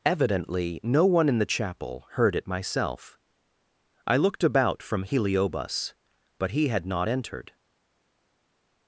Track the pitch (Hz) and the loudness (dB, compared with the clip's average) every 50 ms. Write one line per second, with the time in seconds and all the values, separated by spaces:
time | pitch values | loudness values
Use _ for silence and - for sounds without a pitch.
0 | _ 151 180 156 143 110 104 92 80 - 90 92 87 87 85 - - 117 123 147 | _ 0 2 2 2 2 2 0 -2 -2 -2 -2 -2 -4 -6 -6 -4 0 2 4
1 | 175 196 180 170 156 147 127 113 107 - - - 113 92 90 _ 73 62 64 65 | 4 4 4 4 4 4 4 2 0 0 0 -4 -4 -6 -6 _ -8 -8 -8 -10
2 | - _ - - 120 104 85 82 - - 92 92 98 - - 139 110 76 62 - | -12 _ 0 2 2 2 2 0 -4 -4 -6 -6 -6 -4 -4 -2 -2 -2 -4 -8
3 | - - - _ _ _ _ _ _ _ _ _ _ _ _ _ _ _ _ _ | -12 -20 -20 _ _ _ _ _ _ _ _ _ _ _ _ _ _ _ _ _
4 | _ - 117 139 160 202 196 _ 175 147 110 139 127 101 - - - - 113 95 | _ 0 2 2 2 0 0 _ 0 2 4 4 2 2 0 -4 -6 -4 -4 -4
5 | 95 - 139 131 107 98 95 92 98 92 - 76 64 - - - - - - _ | -2 0 0 0 0 2 2 2 2 0 -2 -4 -6 -6 -6 -8 -8 -8 -12 _
6 | _ _ _ _ _ _ _ _ 95 92 101 147 156 131 117 98 82 92 95 87 | _ _ _ _ _ _ _ _ -4 -2 0 0 0 0 0 -2 -2 -2 -2 -2
7 | 90 107 123 135 117 - - 62 - - _ _ _ _ _ _ _ _ _ _ | 0 0 -2 -2 -4 -6 -10 -12 -12 -14 _ _ _ _ _ _ _ _ _ _
8 | _ _ _ _ _ _ _ _ _ _ _ _ _ _ _ _ _ | _ _ _ _ _ _ _ _ _ _ _ _ _ _ _ _ _